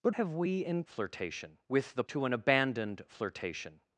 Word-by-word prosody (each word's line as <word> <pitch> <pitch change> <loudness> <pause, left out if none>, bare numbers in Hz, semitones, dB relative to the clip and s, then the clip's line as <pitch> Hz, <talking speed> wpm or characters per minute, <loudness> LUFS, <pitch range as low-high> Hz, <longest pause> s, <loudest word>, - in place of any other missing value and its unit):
"But 240 - +4
have 215 -9 0
we 180 +3 +1
in 170 0 0
flirtation?" 80 - -6
"With 135 +1 +2
the - - +1
to 145 -3 -2
an 130 - +1
abandoned 120 -4 +4
flirtation? 80 -3 -6
135 Hz, 165 wpm, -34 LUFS, 110-170 Hz, -, But